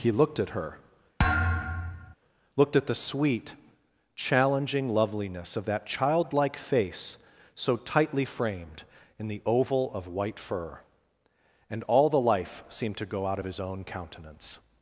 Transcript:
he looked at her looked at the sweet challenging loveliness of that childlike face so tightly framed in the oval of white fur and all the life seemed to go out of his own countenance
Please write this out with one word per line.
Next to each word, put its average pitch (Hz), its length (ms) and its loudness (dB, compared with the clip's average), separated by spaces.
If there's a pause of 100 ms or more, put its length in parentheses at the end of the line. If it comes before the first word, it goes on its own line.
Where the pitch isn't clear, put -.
he 117 100 4
looked 143 280 2
at 101 100 -2
her 80 300 -8 (1800)
looked 139 220 4
at 135 100 4
the 120 80 0
sweet 139 600 -2 (600)
challenging 139 760 2
loveliness 101 680 0
of 98 80 -4
that 104 200 -2
childlike 143 720 0
face - 640 -2 (340)
so - 240 0
tightly 151 480 0
framed 92 600 -6 (340)
in 107 80 -6
the 104 180 -6
oval 127 480 2
of 92 140 -6
white 98 320 -4
fur 82 440 -6 (840)
and 113 200 -6
all 139 220 6
the 143 100 4
life - 480 2
seemed 104 300 -6
to 107 80 -6
go 98 200 -4
out 98 140 -2
of 95 80 -6
his 92 120 -6
own 95 280 -6
countenance 80 720 -12 (220)